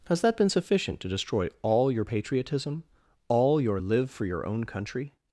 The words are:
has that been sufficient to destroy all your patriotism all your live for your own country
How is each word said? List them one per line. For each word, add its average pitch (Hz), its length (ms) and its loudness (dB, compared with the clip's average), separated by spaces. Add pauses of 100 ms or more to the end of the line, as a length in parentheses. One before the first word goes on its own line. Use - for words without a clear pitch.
has 170 160 0
that 226 160 4
been 196 120 4
sufficient - 540 0
to 95 80 -8
destroy 92 400 -2 (120)
all 117 300 4
your 113 140 0
patriotism 135 840 -4 (440)
all 135 320 4
your 101 200 0
live 113 320 0
for - 160 -6
your 87 200 -2
own 110 200 -2
country 123 480 -8 (180)